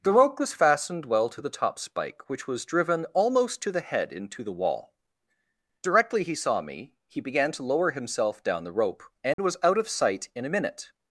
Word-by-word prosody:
The 195 - +4
rope 265 +5 +7
was 285 - -1
fastened 150 +2 +3
well 110 -1 +2
to - - -14
the - - -3
top - - -2
spike, - - -7
which 135 -1 -7
was 125 -3 -4
driven 170 -1 +1
almost 240 +5 +3
to 205 - -2
the 175 -3 -2
head - - -2
into 100 +6 -10
the 105 - -7
wall. 90 0 -3 0.9
Directly 225 +3 +4
he 165 -1 -4
saw 150 - 0
me, - - -12
he - - -7
began 140 +2 +1
to 150 -3 -8
lower 160 +7 +2
himself 120 -6 -3
down 85 - -1
the 90 - -10
rope, - - -1 0.2
and 195 - 0
was 180 -1 +1
out 175 +4 +5
of 225 0 +1
sight 95 -1 0
in 120 - -8
a 135 - -4
minute. 290 - -3
165 Hz, 210 wpm, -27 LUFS, 125-200 Hz, 0.9 s, rope